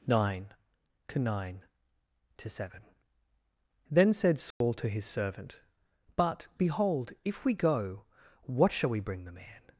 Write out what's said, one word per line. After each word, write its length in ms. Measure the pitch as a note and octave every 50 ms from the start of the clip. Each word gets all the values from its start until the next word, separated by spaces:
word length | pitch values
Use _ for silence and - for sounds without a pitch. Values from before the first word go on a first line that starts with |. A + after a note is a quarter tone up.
| _
Nine 400 | B2+ A#2+ A2 G#2 G2+ F#2+ F#2 G2 G2+ - _ _ _ _ _ _ _ _ _ _ -
to 100 | - C#3+
nine 460 | B2+ A2+ G#2+ G2+ F#2+ F#2 F#2 F#2 - _ _ _ _ _ _ _ _ _ _ _ _ _ _
to 120 | - - A2
seven 340 | - - G#2 F2+ - - - - _ _ _ _ _ _ _ _ _ _ _ _ _ _ _ _ _ _ _ _
Then 240 | C#3+ E3 F#3+ G#3+ G#3+
said 240 | - - F3+ D#3+
Saul 360 | C#3 - - - _ A#2+ A#2+ A#2
to 140 | - -
his 180 | A2 G2 A2 G#2
servant, 560 | - - A#2 G2+ G2 F#2+ - F#2+ - - - _ _ _ _ _ _ _ _ _ - _
But, 300 | - F3 E3+ - - - - _
behold, 560 | - F#3 F3 D3+ D#3+ G#3 G3 E3+ C3+ A#2+ - - _ _
if 220 | G3 G3+ - -
we 80 | C4+ A#3
go, 500 | - - D#3+ D3+ A#2 G2+ F#2+ F#2 G2+ - _ _ _ - - _ _
what 320 | _ - B2+ A#2+ E3+ G3+ -
shall 160 | - - C3
we 100 | A#2 G#2+
bring 240 | G2+ - F#2+ F#2 F2+
the 80 | F2+
man? 400 | F2 F2 - - - - _ - _